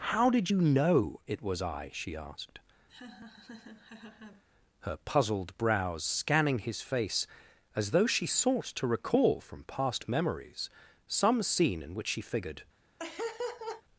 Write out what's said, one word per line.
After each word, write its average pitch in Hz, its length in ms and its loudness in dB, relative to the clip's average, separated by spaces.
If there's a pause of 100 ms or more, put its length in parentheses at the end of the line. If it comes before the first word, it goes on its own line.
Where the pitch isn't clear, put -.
"How 233 240 4
did 233 220 4
you 196 120 4
know 143 640 6
it - 140 -4
was 95 200 -2
I?" 73 320 -4
she - 220 -8
asked, 73 440 -12 (2250)
her 80 220 -4
puzzled 104 540 0
brows 95 460 2
scanning 147 560 0
his 107 220 -6
face - 460 -2 (480)
as 104 160 -2
though 185 160 6
she - 180 0
sought - 400 0
to - 220 -4
recall 123 540 2
from 71 220 -14
past - 440 -4
memories 110 640 -4 (380)
some 220 360 2
scene 98 380 2
in 73 140 -10
which - 120 -6
she - 140 -4
figured. 87 420 -4 (1400)